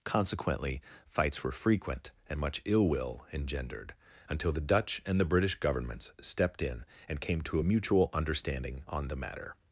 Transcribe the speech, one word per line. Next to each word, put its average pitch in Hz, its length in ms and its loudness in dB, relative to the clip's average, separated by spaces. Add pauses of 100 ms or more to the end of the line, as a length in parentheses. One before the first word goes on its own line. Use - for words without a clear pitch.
Consequently 73 760 0 (260)
fights - 360 0
were 65 80 -2
frequent - 600 0 (160)
and 76 120 -4
much 73 260 -2
ill 104 220 4
will 64 440 -2
engendered, 65 640 -6 (360)
until 80 220 0
the 76 100 -2
Dutch 98 440 0
and 95 140 2
the 92 60 4
British 90 300 4
Governments 62 560 -2 (100)
stepped - 400 0
in 62 240 -4 (220)
and 76 120 -4
came 80 220 -2
to 80 180 0
a 76 40 0
mutual 98 520 4
understanding 69 760 -2
on 71 200 -4
the 67 80 -4
matter. - 420 -10 (140)